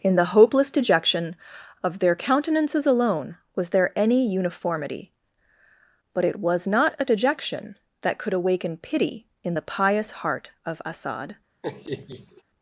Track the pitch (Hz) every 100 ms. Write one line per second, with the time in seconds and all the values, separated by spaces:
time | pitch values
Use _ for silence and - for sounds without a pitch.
0 | 190 180 175 - 226 269 269 - 240 165
1 | - 170 165 170 - - - - 180 185
2 | 180 175 - 269 311 311 302 311 285 240
3 | 240 160 - 170 _ - 175 190 185 -
4 | 214 254 247 190 180 - 175 160 139 135
5 | - _ _ _ _ _ _ _ _ _
6 | _ 277 262 - 170 175 196 214 302 -
7 | 269 214 247 311 - - - - _ _
8 | 185 - 214 185 185 180 175 165 - 311
9 | 151 - _ _ 175 160 - - 196 208
10 | 208 - 165 131 - _ - 160 156 160
11 | 151 113 143 208 _ _ - - - 139
12 | - - - - _ _